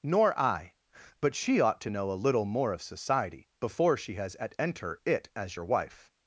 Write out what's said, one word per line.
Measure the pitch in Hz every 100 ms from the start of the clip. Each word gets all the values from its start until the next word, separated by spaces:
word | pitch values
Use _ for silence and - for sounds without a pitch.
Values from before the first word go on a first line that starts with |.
Nor | 143 185 214 -
I. | 131 90 92 _ _ - - _
But | 143
she | 143 - 254
ought | 117 -
to | 110
know | 104 98
a |
little | 95 127 123 101
more | 117 123
of | 98
society | - 92 - 135 95 69 _ _
before | 113 - 170 139
she | - 92
has | 95 -
at | 113 -
enter | 165 165 87 78 -
it | 139 - -
as | 95
your | 87 85
wife. | 110 82 - _ _